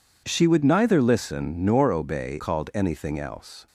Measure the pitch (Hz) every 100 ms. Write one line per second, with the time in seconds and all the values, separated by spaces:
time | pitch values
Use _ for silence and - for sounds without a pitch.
0 | _ _ - - 170 165 143 175 233 180
1 | 120 117 - 73 71 85 95 120 139 82
2 | 73 76 64 71 - 80 78 104 95 76
3 | 78 76 71 53 - - -